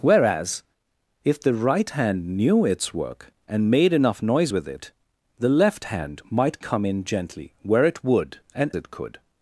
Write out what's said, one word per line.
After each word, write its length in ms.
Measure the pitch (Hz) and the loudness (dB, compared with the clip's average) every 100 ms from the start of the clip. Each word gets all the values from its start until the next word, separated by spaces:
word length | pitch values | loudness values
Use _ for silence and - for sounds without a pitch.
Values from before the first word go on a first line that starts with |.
Whereas, 600 | 139 208 113 82 90 - _ _ _ _ _ _ | 6 4 4 0 -6 -10 _ _ _ _ _ _
if 160 | 143 147 | -2 0
the 140 | 139 | 0
right 360 | 113 120 165 220 | 2 0 0 -2
hand 380 | 143 113 95 87 | -2 0 -2 -4
knew 380 | 95 120 220 | -2 2 2
its 280 | 151 92 - | 2 -2 -4
work 380 | 87 65 62 - _ - | -6 -8 -10 -20 _ -6
and 220 | 107 107 | -2 2
made 240 | 127 180 | 4 4
enough 280 | 165 127 101 | 4 2 0
noise 320 | 110 135 165 | -2 0 0
with 160 | 98 71 | -2 -6
it, 240 | 67 - _ _ _ _ _ | -14 -16 _ _ _ _ _
the 100 | 120 | 0
left 360 | 147 208 - | 4 2 0
hand 360 | - 95 73 71 - | -8 -8 -8 -12 -6
might 300 | 110 139 - | 0 0 -2
come 240 | - 113 | -6 -2
in 200 | 101 98 | -2 -2
gently 480 | 92 104 87 - 69 _ | -4 -6 -6 -12 -16 _
where 220 | 98 113 | 0 2
it 180 | 156 - | 2 0
would 360 | 127 113 76 - _ | 0 0 0 -12 _
and 180 | - 147 | -6 -4
it 160 | 85 - | -4 -10
could. 280 | - 57 - _ _ | -12 -12 -12 _ _